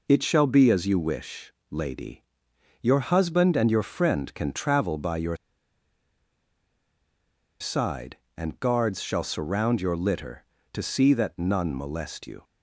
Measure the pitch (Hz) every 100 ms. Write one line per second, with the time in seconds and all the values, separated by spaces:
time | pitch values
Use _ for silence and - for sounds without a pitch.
0 | - 139 - 156 147 139 127 95 92 95
1 | 80 65 - - - _ _ 76 73 64
2 | 55 57 _ _ _ _ _ _ 117 139
3 | 131 180 175 170 180 151 113 110 101 -
4 | 175 85 67 - 73 - - 143 95 78
5 | 85 82 82 82 _ _ _ _ _ _
6 | _ _ _ _ _ _ _ _ _ _
7 | _ _ _ _ _ _ - 156 110 67
8 | 64 - _ - 82 - 123 123 113 98
9 | - 92 80 - 76 98 113 117 92 85
10 | 95 85 67 60 _ _ _ - - -
11 | 135 120 104 - 90 98 87 67 71 80
12 | 76 - - 50 _ _